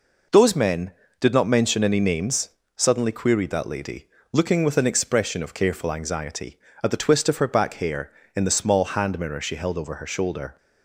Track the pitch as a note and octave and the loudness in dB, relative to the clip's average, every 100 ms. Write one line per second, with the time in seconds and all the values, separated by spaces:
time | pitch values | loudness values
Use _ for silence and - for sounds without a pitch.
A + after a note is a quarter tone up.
0 | _ _ _ F#3+ A#3+ F3 G2+ E2+ F#2 _ | _ _ _ 6 6 4 2 0 -4 _
1 | _ _ B2+ B2+ G#2 A#2+ A#2 A2+ G#2+ G2+ | _ _ 2 2 4 2 2 2 2 2
2 | G2 E2 G#2 - - _ _ - - B2 | 2 0 -2 -4 -6 _ _ -2 0 2
3 | A#2 - B2 A2+ F2+ E2 B1+ C#2+ C#2+ A#1+ | -2 0 2 2 0 -4 -6 -8 -10 -12
4 | _ _ _ C#3+ E3 F3 D#3 C#3+ B2+ - | _ _ _ -2 2 0 2 2 0 0
5 | - A#2+ G2 F2 D2+ - F#2+ E2+ E2+ D#2 | 0 0 0 -6 -8 0 0 0 -6 -6
6 | D#2 E2+ D2+ - B1 _ _ - - - | -6 -6 -8 -10 -14 _ _ -6 -4 -2
7 | - D3 - D3 C#3 A2+ G#2 - E2+ C#2+ | 2 2 2 0 0 0 0 -4 -4 -4
8 | - _ _ - F#2+ - G#2+ G2 F#2 G#2 | -10 _ _ -4 0 0 2 2 2 -2
9 | G2 F2 E2 C#2+ - D#2+ F2+ E2+ D2+ D2 | -2 -4 -6 -6 -8 -6 -6 -6 -8 -10
10 | C#2+ - F#2 D2 C2+ _ _ _ | -10 -4 -4 -4 -10 _ _ _